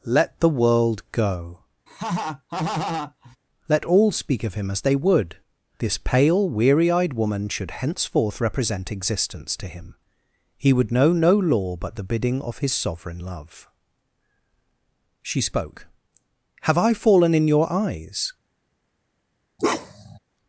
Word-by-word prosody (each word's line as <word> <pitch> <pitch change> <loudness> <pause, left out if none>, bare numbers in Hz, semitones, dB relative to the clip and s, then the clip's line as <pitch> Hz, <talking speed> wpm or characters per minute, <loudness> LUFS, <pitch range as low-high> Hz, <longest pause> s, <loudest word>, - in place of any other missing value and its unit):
Let 125 +4 +1
the 165 - +5
world 115 -5 +2
go; 90 -6 -3 2.1
let 150 0 +2
all 200 +5 +5
speak 135 - -3
of 110 -6 -4
him 100 -2 -5
as 100 0 -2
they 135 0 +2
would; 140 - +1 0.4
this 100 -4 -2
pale, 165 +10 +3
weary 140 +8 +3
eyed 175 -3 +1
woman 105 -3 -2
should - - -6
henceforth 105 +1 -1
represent 110 -5 -2
existence 100 0 -2
to - - -10
him. 85 0 -15 0.6
He 140 -1 +4
would 125 -1 +1
know 135 +7 +4
no 175 +3 +5
law 105 - 0
but 85 - -9
the 105 - -8
bidding 125 +6 -2
of 120 -4 -8
his 140 -3 -1
sovereign 85 +1 -4
love. 90 -3 -13 1.5
She - - -3
spoke. - - -4 0.7
'Have 155 +1 +1
I 225 +6 +4
fallen 185 -7 +5
in 155 0 +3
your 150 +2 +4
eyes?' 195 - -3
120 Hz, 125 wpm, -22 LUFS, 100-160 Hz, 2.1 s, the